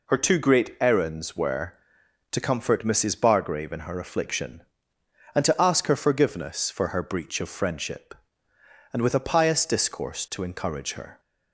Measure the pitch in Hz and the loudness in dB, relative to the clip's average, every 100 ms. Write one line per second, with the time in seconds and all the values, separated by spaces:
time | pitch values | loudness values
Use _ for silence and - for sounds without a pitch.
0 | _ 131 - 180 135 127 113 - 123 107 | _ 0 2 2 6 4 4 2 4 4
1 | 80 80 80 - 73 65 85 _ _ _ | 2 -4 -8 -2 -2 -2 -6 _ _ _
2 | _ _ _ - - 123 - 110 110 107 | _ _ _ -4 -2 -2 2 0 2 0
3 | 110 - 117 104 - 76 78 80 80 90 | -2 2 4 4 2 -6 -6 -8 -8 -8
4 | 87 - - - 65 80 _ _ _ _ | -6 -6 -4 -6 -8 -12 _ _ _ _
5 | _ _ - 147 143 156 180 165 - 139 | _ _ -2 0 2 4 4 2 2 2
6 | 147 135 131 92 73 - - - 90 92 | 2 4 2 2 -10 -6 -8 -2 -2 -2
7 | 85 92 76 - 90 - 92 82 - - | -2 -6 -4 -8 -8 -2 -4 -2 -8 -10
8 | _ - _ _ _ _ _ - _ 120 | _ -20 _ _ _ _ _ -20 _ 0
9 | 120 135 - 165 160 156 - 110 - - | 2 2 2 2 2 0 0 -2 -2 -4
10 | 65 - - - 90 87 90 73 67 - | -8 -8 -10 -6 -8 -4 -6 -4 -8 -10
11 | - - _ _ _ | -14 -18 _ _ _